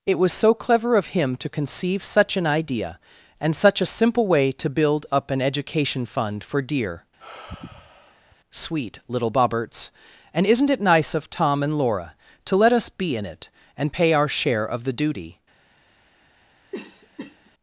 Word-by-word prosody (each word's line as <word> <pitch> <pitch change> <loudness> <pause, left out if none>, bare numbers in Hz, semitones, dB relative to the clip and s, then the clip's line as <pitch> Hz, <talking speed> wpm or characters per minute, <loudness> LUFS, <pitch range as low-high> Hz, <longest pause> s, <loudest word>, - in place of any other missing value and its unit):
It 190 - +2
was 185 -2 +3
so 220 +1 +4
clever 235 0 +2
of 200 - +2
him 145 -9 -1
to 155 +3 -7
conceive 180 +7 -4
such 205 -1 +3
an 185 -4 0
idea, 130 - -2 0.4
and 155 +2 0
such 200 +4 +4
a 185 - +1
simple 230 +3 +2
way 145 -8 +3
to 155 - -4
build 150 +1 +1
up 140 0 0
an 135 -2 -1
education 140 -2 -2
fund 105 -2 -5
for 145 - -2
dear, 125 - -4 1.5
sweet, 145 - -6
little 120 -2 -2
Bobberts! 115 -2 -1 0.4
And 175 +5 +1
isn't 265 +6 +4
it 270 - 0
nice 165 -6 +4
of 155 -1 -4
Tom 140 0 0
and 150 +1 -1
Laura 100 - -2 0.3
to 190 - +1
let 225 +4 +6
us 235 -2 +1
be 180 -9 -4
in 105 -2 -6
it - - -13 0.3
and 145 0 -3
pay 165 0 +3
our 150 0 +3
share 110 -5 0
of 120 +2 -6
the 135 - -2
duty. 120 - -5
150 Hz, 165 wpm, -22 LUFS, 125-185 Hz, 1.5 s, let